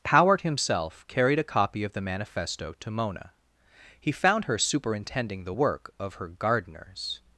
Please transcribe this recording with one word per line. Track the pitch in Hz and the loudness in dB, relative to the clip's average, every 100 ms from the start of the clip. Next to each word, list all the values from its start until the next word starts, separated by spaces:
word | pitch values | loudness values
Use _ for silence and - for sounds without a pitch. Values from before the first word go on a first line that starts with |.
Powart | - 147 180 196 | 6 6 8 4
himself | 165 143 - 98 80 - - | 0 -2 0 0 -2 -10 -6
carried | - 127 147 | 0 2 2
a | |
copy | 151 110 101 107 | 0 2 2 0
of | 104 | -6
the | 104 | -4
manifesto | 95 95 104 - 85 - 80 - | -4 -4 -6 -6 -6 -6 -8 -10
to | - | -8
Mona. | 110 110 90 - _ _ _ _ - - - | -4 -4 -6 -14 _ _ _ _ -20 -20 -6
He | - | -4
found | - 185 214 | 2 4 4
her | 208 107 | 0 0
superintending | - 147 117 104 101 135 113 95 | 2 0 -2 -4 -4 -6 -4 -6
the | 90 | -6
work | 98 139 73 - _ | 0 2 0 -10 _
of | 98 | -8
her | - 90 | -8 -12
gardeners. | 90 107 117 87 78 - 92 - - _ | -2 0 0 -2 -16 -16 -12 -10 -10 _